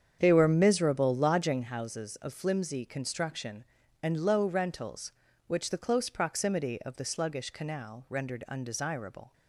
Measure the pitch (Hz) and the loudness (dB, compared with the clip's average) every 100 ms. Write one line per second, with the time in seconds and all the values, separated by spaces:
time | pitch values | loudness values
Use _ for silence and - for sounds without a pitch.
0 | _ _ 180 165 156 160 202 185 160 135 | _ _ 8 8 8 8 6 6 2 4
1 | 131 127 147 175 170 131 117 120 113 113 | 2 4 4 4 2 -2 -4 -6 -8 -8
2 | 107 - 143 - 185 190 170 135 117 143 | -12 -10 -12 -4 -2 0 -2 -6 -6 -8
3 | 123 - 160 - 117 104 - _ _ _ | -6 -4 -6 -6 -10 -12 -18 _ _ _
4 | 160 160 180 214 202 180 185 - 113 - | -2 0 2 2 2 0 -2 -4 -10 -10
5 | - _ _ _ _ 165 - 180 - 240 | -14 _ _ _ _ -4 -2 -4 0 0
6 | 240 - 165 - 202 190 139 117 - - | 0 -4 -2 0 -2 0 -2 -4 -8 -8
7 | 131 - 160 143 - - 151 151 110 113 | -8 -4 -4 -4 -10 -10 -8 -8 -10 -16
8 | 131 135 135 120 - 135 120 113 147 147 | -8 -6 -4 -8 -8 -8 -6 -6 -4 -6
9 | 98 - 123 _ | -8 -12 -20 _